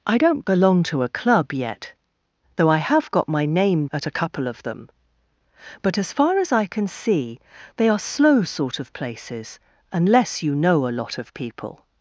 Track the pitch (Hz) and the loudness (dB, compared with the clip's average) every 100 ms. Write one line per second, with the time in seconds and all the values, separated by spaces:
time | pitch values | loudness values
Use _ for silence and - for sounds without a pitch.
0 | - 233 330 320 - 185 190 180 165 147 | 0 2 4 2 2 4 6 4 2 -2
1 | 127 - 240 220 139 135 120 104 - _ | -4 -2 2 2 0 -4 -6 -8 -16 _
2 | _ _ _ _ _ - 160 156 - 294 | _ _ _ _ _ 2 4 4 2 0
3 | - 180 - 151 147 170 196 170 143 147 | 2 -2 0 -2 0 2 2 0 -2 -4
4 | 147 - 165 - 127 117 120 110 120 _ | -6 -6 -6 -4 -6 -6 -10 -10 -16 _
5 | _ _ _ _ _ _ - - 196 190 | _ _ _ _ _ _ -20 -6 -4 -2
6 | 190 - 302 381 370 233 202 - 202 - | -4 0 2 2 0 0 0 -4 -6 -4
7 | - 175 120 117 _ - - - 226 208 | -2 0 -2 -10 _ -20 -20 0 2 2
8 | - - 302 269 175 - 135 - 131 - | -4 2 4 4 2 -4 -4 -4 -8 -8
9 | 127 113 - 117 110 - _ _ _ 175 | -8 -10 -10 -12 -12 -18 _ _ _ 0
10 | 180 240 233 - 156 143 175 165 127 120 | 4 4 2 -4 -2 0 2 2 0 -4
11 | 117 - 120 - 123 - 110 - _ _ | -6 -10 -12 -10 -10 -10 -14 -14 _ _